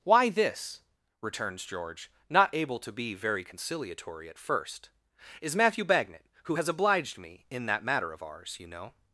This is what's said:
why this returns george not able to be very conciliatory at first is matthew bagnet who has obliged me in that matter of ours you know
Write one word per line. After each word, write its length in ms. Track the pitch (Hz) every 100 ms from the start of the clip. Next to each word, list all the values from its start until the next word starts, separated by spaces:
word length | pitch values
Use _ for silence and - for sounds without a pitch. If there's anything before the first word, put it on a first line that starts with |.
why 260 | 175 233 247
this 520 | 185 208 - - - _ _ _ _
returns 420 | 110 - 104 92
george 480 | - 92 82 82 - _ _
not 240 | 180 196
able 260 | 156 151 120
to 120 | -
be 220 | 107 120
very 300 | 95 110 101
conciliatory 840 | 92 92 - 165 107 - - 82 82
at 100 | -
first 500 | - 127 69 - - _ _ _ - -
is 140 | 156
matthew 280 | 175 226 220
bagnet 420 | 190 175 98 80 _ _
who 120 | -
has 140 | 160 165
obliged 500 | 160 208 190 135 -
me 280 | 85 90 _
in 160 | 123 117
that 180 | 104
matter 280 | 117 135 85
of 100 | 80
ours 360 | 78 80 90 -
you 80 | 87
know 260 | 87 104 _ _